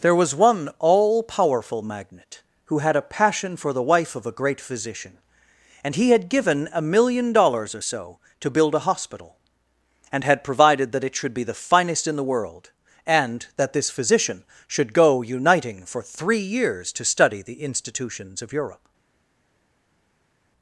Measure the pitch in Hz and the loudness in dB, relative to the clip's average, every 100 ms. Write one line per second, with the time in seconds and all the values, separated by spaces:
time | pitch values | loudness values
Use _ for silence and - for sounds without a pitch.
0 | 170 175 170 143 226 208 143 - 160 190 | 4 4 2 4 4 4 -6 -2 2 4
1 | 214 226 226 - 170 123 - 113 107 104 | 4 0 -2 0 2 0 -4 -8 -8 -10
2 | 95 90 _ - _ _ _ 151 156 147 | -12 -20 _ -20 _ _ _ -2 0 0
3 | - - 214 - 190 175 147 131 123 170 | -2 0 0 0 -8 -6 -4 -4 2 2
4 | 165 131 113 110 139 135 - 123 113 104 | 0 -8 -10 -4 -4 -4 -10 -10 -10 -12
5 | 98 _ _ _ _ _ _ _ 143 143 | -16 _ _ _ _ _ _ _ -6 0
6 | 247 233 175 269 185 143 160 175 156 196 | 4 4 4 0 2 0 -2 -4 2 2
7 | 247 247 240 220 175 117 104 107 - 113 | 2 0 0 4 4 2 -6 -10 -8 -8
8 | 87 90 _ _ 147 135 156 147 180 180 | -12 -18 _ _ -2 2 2 2 -2 -4
9 | - 101 85 _ _ _ _ _ _ _ | -6 -14 -18 _ _ _ _ _ _ _
10 | _ 139 131 139 143 127 151 139 131 131 | _ -4 2 0 0 4 6 6 0 -4
11 | 131 - 139 117 113 107 - 180 175 156 | -4 -6 -6 -6 -8 -10 2 2 2 -4
12 | 165 151 131 127 92 85 _ _ _ _ | -4 -4 -2 -4 -4 -12 _ _ _ _
13 | - 160 127 117 - - 135 147 - - | 2 2 2 -6 -10 -4 -2 -2 -4 -6
14 | 113 226 - 95 _ - _ - 127 107 | 2 2 2 -6 _ -20 _ -4 0 4
15 | 160 131 117 127 147 180 123 95 90 123 | 6 4 -2 0 2 2 0 -12 -12 -12
16 | - - 170 226 190 240 202 92 90 - | -12 -6 -2 -2 -2 -2 -2 -4 -10 -6
17 | - - 143 104 98 123 143 123 - - | -6 2 2 2 -12 -10 -8 -8 -10 -10
18 | 123 - 98 98 117 143 123 90 _ _ | -10 -10 -14 -14 -8 -6 -6 -10 _ _
19 | _ _ _ _ _ _ _ _ _ _ | _ _ _ _ _ _ _ _ _ _
20 | _ _ _ _ _ _ | _ _ _ _ _ _